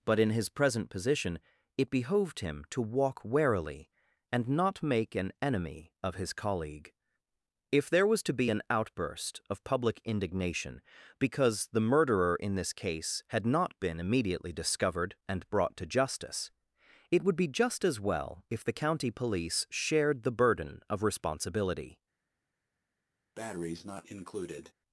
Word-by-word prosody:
But 110 Hz, -1 st, +4 dB
in 110 Hz, -1 st, +6 dB
his 110 Hz, -3 st, 0 dB
present 135 Hz, -6 st, +2 dB
position 95 Hz, -, 0 dB, 0.4 s
it 135 Hz, -, +2 dB
behoved 155 Hz, +7 st, +1 dB
him 75 Hz, -1 st, -7 dB
to 130 Hz, -, -2 dB
walk 135 Hz, +4 st, 0 dB
warily 100 Hz, -, +1 dB, 0.4 s
and 120 Hz, -1 st, +1 dB
not 180 Hz, +8 st, +2 dB
make 115 Hz, -8 st, +1 dB
an 95 Hz, 0 st, -2 dB
enemy 85 Hz, -, -3 dB
of 95 Hz, -1 st, -3 dB
his 90 Hz, -2 st, -4 dB
colleague. 80 Hz, -7 st, -5 dB, 0.8 s
If 145 Hz, +1 st, +4 dB
there 180 Hz, +4 st, +7 dB
was 220 Hz, -2 st, +4 dB
to 160 Hz, -, 0 dB
be 125 Hz, -3 st, +2 dB
an 105 Hz, -1 st, +1 dB
outburst 110 Hz, -2 st, -2 dB
of -, -, -6 dB
public 120 Hz, -4 st, 0 dB
indignation 95 Hz, -6 st, -3 dB, 0.4 s
because 130 Hz, -6 st, +2 dB
the 110 Hz, -, +3 dB
murderer 110 Hz, -, +5 dB
in 100 Hz, -1 st, -3 dB
this 90 Hz, -3 st, -1 dB
case 80 Hz, 0 st, -3 dB
had -, -, -1 dB
not -, -, +2 dB
been 80 Hz, +1 st, -3 dB
immediately 90 Hz, -4 st, 0 dB
discovered -, -, 0 dB
and -, -, -5 dB
brought -, -, +1 dB
to -, -, -8 dB
justice, 130 Hz, +1 st, -1 dB, 0.6 s
it 175 Hz, 0 st, +5 dB
would 200 Hz, -3 st, +3 dB
be 180 Hz, -1 st, +2 dB
just 235 Hz, -, +1 dB
as 150 Hz, -, +2 dB
well 95 Hz, -1 st, -3 dB
if 115 Hz, -2 st, -6 dB
the 115 Hz, -, 0 dB
county 150 Hz, -5 st, 0 dB
police 95 Hz, -11 st, -1 dB
shared 150 Hz, -5 st, +2 dB
the 130 Hz, -, 0 dB
burden 85 Hz, -, +2 dB
of 105 Hz, 0 st, -3 dB
responsibility. 95 Hz, 0 st, -2 dB
110 Hz, 140 wpm, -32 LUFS, 95-135 Hz, 0.8 s, there